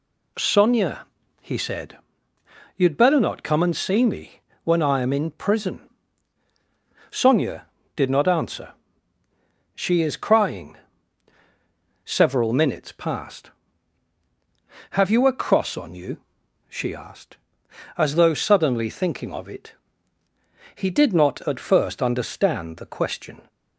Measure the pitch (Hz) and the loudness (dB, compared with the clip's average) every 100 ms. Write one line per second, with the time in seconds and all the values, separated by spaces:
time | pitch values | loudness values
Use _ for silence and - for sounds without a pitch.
0 | _ _ _ - - 208 214 240 175 85 | _ _ _ -8 0 2 4 2 0 -4
1 | - _ _ _ - 120 - 90 78 - | -14 _ _ _ -8 -6 -6 -8 -10 -18
2 | _ _ _ _ _ - - - 180 143 | _ _ _ _ _ -20 -20 0 0 4
3 | 247 294 147 98 - 156 175 170 - 202 | 4 6 2 -2 -2 0 2 -2 -2 2
4 | 247 80 80 - _ _ - 165 147 135 | 2 -2 -10 -20 _ _ 0 2 2 2
5 | 127 143 156 _ - 214 202 - - _ | 0 0 -2 _ -2 0 -2 -8 -16 _
6 | _ _ _ _ _ _ _ _ _ _ | _ _ _ _ _ _ _ _ _ _
7 | - - 254 226 110 82 - _ _ - | -16 2 4 4 0 -6 -14 _ _ -2
8 | 127 135 147 170 117 - - - _ _ | 2 2 2 0 -2 -8 -14 -20 _ _
9 | _ _ _ _ _ _ _ - - 175 | _ _ _ _ _ _ _ -12 -2 0
10 | 156 - - 220 190 98 76 - _ _ | 0 -4 2 2 2 -4 -14 -20 _ _
11 | _ _ _ _ _ _ _ _ _ _ | _ _ _ _ _ _ _ _ _ _
12 | - - 156 127 113 123 156 85 - - | -10 0 2 2 0 2 0 -2 -12 -10
13 | 165 117 - - - _ _ _ _ _ | -6 -6 -8 -18 -20 _ _ _ _ _
14 | _ _ _ _ _ _ _ - - - | _ _ _ _ _ _ _ -20 -6 -2
15 | 190 226 262 254 - 160 - - 87 90 | 2 4 2 0 2 2 2 -8 -10 -12
16 | 92 160 _ _ _ _ _ - 117 82 | -10 -10 _ _ _ _ _ -8 -8 -8
17 | - - - - _ _ _ - - - | -14 -20 -20 -20 _ _ _ -20 -14 -4
18 | 151 151 170 156 - 202 151 120 113 - | 0 4 2 2 2 2 4 0 -4 -2
19 | 180 143 107 78 92 - - _ _ _ | -4 -4 -8 -8 -10 -14 -16 _ _ _
20 | _ _ _ _ _ _ - - 190 190 | _ _ _ _ _ _ -20 -6 -2 2
21 | 294 175 147 - - 131 - 185 95 - | 4 4 2 2 -6 -6 2 2 2 -2
22 | 123 120 113 - 190 113 82 82 - - | -2 -2 -4 0 0 0 -6 -12 -14 -4
23 | - - - - _ _ _ | -4 -4 -12 -20 _ _ _